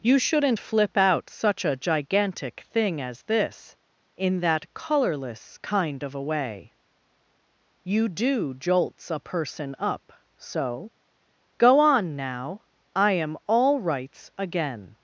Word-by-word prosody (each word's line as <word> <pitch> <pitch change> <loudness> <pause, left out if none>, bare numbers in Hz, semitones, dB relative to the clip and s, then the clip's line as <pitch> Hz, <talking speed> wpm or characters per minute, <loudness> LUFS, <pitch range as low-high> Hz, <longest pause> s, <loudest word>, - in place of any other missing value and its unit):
You 255 +5 +6
shouldn't 275 -4 +3
flip 210 -1 0
out 190 -2 +4
such 210 -3 -1
a 140 - +2
gigantic 155 - -1
thing 205 -9 -1
as 125 -2 -8
this 220 -1 -2 0.4
in 185 -1 0
that 160 -3 0
colorless 150 - -2
kind 165 -10 -2
of 140 -1 -6
a 140 - -6
way. 135 - -4 1.1
You 215 +5 +1
do 220 - -1
jolts 180 +9 -1
a 160 -3 -2
person 150 -3 -5
up, - - -4 0.2
so. 125 - -5 0.7
Go 250 +4 +8
on, 245 - +5
now, 135 +8 -6 0.3
I 205 +1 +5
am 155 -3 -1
all 255 +6 +4
rights 150 - -5
again. 155 - -4
175 Hz, 130 wpm, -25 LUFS, 140-215 Hz, 1.1 s, Go